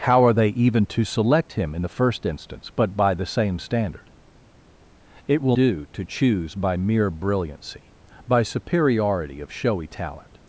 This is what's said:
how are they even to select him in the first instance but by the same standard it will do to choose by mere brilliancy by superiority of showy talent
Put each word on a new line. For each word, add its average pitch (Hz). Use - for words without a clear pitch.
how 123
are 117
they 110
even 113
to -
select 120
him 80
in 87
the 87
first -
instance -
but 104
by 98
the 90
same 98
standard -
it 147
will 127
do 117
to 95
choose 98
by 92
mere 104
brilliancy 85
by 120
superiority 104
of 73
showy 98
talent 82